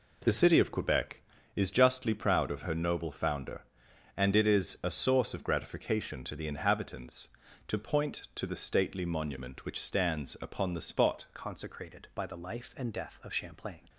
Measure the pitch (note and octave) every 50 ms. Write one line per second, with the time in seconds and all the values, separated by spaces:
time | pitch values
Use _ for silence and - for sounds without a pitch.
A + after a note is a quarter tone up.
0 | _ _ _ _ - A#2 G2+ - F3 F3 E3+ C3+ G2 - - - D2+ D2+ D2+ C2+
1 | - - - - _ _ _ _ _ _ _ - G2 F2+ - B2 B2+ B2+ - -
2 | - A#2 A2 G#2 - G#2 F#2 E2 D2 - D2 C#2 - F2+ D#2+ E2 E2+ F2 F2 E2
3 | E2 D#2 - - - D#2 D2+ C#2+ C2 - A#1+ - - _ _ _ _ _ - -
4 | _ - _ - G2 G2 G2 G#2+ G#2+ G#2+ G#2 G2+ F#2 - - - - F2+ - -
5 | - C3 C3 C3 B2+ - - E2+ - - D#2 D2 E2 - - E2 - - A2+ A2
6 | - - D2+ C2+ - - D2+ D2 D#2 D2+ C#2+ C2+ - G2+ G#2+ G#2+ G2+ - - C2+
7 | B1+ B1 - - - - - _ _ - - - _ - - G2+ - - - D3
8 | D3+ D3 - - - _ _ - - F2 F2+ - - - - G2 G2 - - F#2+
9 | F2+ F2 E2+ D#2 D#2 D2+ C#2 - B1+ B1+ C2 - - - - - - - - G2+
10 | F#2 F2 D#2+ D2+ C#2+ - - - - - - - G2 F2+ F2 E2 - - - -
11 | A#2+ F#2+ - - - _ _ - - G#2+ G2 - - G2+ - - F#2 E2 D#2+ D2+
12 | - - _ - G2 F2+ F2+ F2 F2 F2+ G#2 B2 A#2 - - - C3 A#2 G2 F#2
13 | E2 - - - - - - - - E2+ E2 - - G#2+ F2 E2 - - _